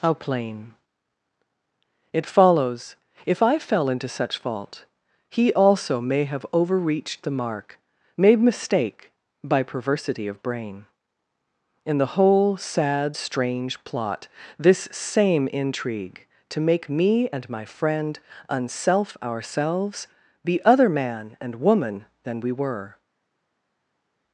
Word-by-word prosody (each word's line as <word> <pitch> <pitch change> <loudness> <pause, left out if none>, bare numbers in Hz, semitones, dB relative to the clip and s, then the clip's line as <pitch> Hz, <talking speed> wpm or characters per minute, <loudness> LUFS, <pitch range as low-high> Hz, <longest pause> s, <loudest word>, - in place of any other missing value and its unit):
How 165 -2 +2
plain 115 -5 -7 1.4
It 160 -1 -1
follows, 145 -11 +4 0.3
if 180 +4 +2
I 265 +8 +4
fell 210 - 0
into 130 0 -2
such 125 -1 -4
fault, 110 -5 -8 0.4
He 235 +1 +2
also 195 -10 +4
may 135 +4 0
have 140 -2 -6
overreached 170 -2 0
the 165 - -5
mark, 120 -7 -6 0.4
Made 210 +6 +7
mistake, 240 +1 0 0.3
by 140 -4 +2
perversity 135 -4 -4
of 100 0 -11
brain, 110 -5 -7 1.0
In 150 -2 -1
the 135 +1 0
whole 195 +1 +5
sad 145 -4 -2
strange 125 -2 -3
plot, - - -6 0.3
this 180 +4 +6
same 180 -11 +2
intrigue 130 -8 -5 0.2
To - - -4
make 165 0 +1
me 210 +11 +2
and 130 -2 -8
my 110 -3 -8
friend 155 +3 -3 0.3
unself 180 +10 -1
ourselves, 150 - -4 0.4
Be 175 -1 0
other 245 +3 +8
man 120 - -4
and 120 -2 -10
woman 135 - +2 0.2
than 115 -2 -6
we 120 +2 -3
were! 125 -7 -5
140 Hz, 120 wpm, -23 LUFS, 125-180 Hz, 1.4 s, other